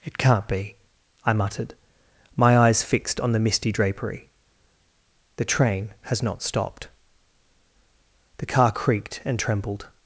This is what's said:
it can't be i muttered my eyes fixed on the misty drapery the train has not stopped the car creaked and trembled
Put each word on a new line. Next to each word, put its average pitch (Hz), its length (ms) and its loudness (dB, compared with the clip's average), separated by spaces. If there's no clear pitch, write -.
it - 140 -12
can't 117 300 2
be 98 300 -6
i 117 100 2
muttered 107 420 -4
my 120 220 6
eyes 117 240 6
fixed - 400 -2
on 120 120 0
the 113 60 2
misty 110 320 0
drapery - 580 -4
the 120 100 -4
train 104 480 0
has - 200 -2
not 104 200 -6
stopped - 460 -6
the - 80 -8
car 127 260 2
creaked - 520 -2
and 123 160 -4
trembled 104 480 -4